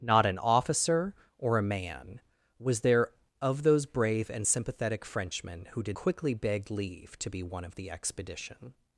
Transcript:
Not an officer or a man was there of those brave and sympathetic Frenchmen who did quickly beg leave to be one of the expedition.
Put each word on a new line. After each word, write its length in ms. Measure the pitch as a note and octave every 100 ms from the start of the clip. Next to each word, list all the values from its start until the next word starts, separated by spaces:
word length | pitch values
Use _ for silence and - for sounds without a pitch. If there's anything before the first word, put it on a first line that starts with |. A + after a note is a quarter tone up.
Not 240 | A#2 A2
an 140 | G#2 F#2
officer 760 | - A#2 - D3+ - E3 F#3+ - _ _
or 200 | B2 A2+
a 60 |
man 580 | G2+ G2 F2+ C2+ B1+ G#2+ _ _ _ _
was 220 | B2 A2+
there 300 | B2 A#2+ A#2 _ _ _
of 220 | C3+ C#3
those 220 | D3+ D3+
brave 440 | C#3 B2+ A2 A2 A2
and 180 | A#2 G#2
sympathetic 600 | B2 A#2 - A2+ A2 -
Frenchmen 640 | A2+ F#2 - F2+ F2 -
who 120 | -
did 140 | G#2+
quickly 400 | F#2+ F3+ - D3+
beg 360 | A2+ A2 G#2 G2+
leave 480 | G#2 G2 F2 E2+ -
to 100 | A2
be 140 | F#2+
one 200 | F2+ F2+
of 120 | F2 -
the 140 | F#2
expedition. 840 | E2+ - - F#2 E2+ - - B2 _ _